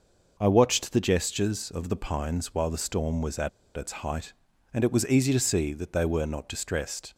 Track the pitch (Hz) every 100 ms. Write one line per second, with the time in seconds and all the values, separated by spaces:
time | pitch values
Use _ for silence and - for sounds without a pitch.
0 | _ _ _ _ 101 101 123 - - 120
1 | 95 90 - - 104 104 - 82 87 87
2 | - 76 73 87 - 82 80 82 - 92
3 | 78 82 78 71 76 _ _ 73 71 -
4 | 76 78 - _ _ _ _ 117 117 120
5 | 120 131 131 131 - 92 76 73 87 87
6 | 85 82 76 76 - - - 82 71 -
7 | -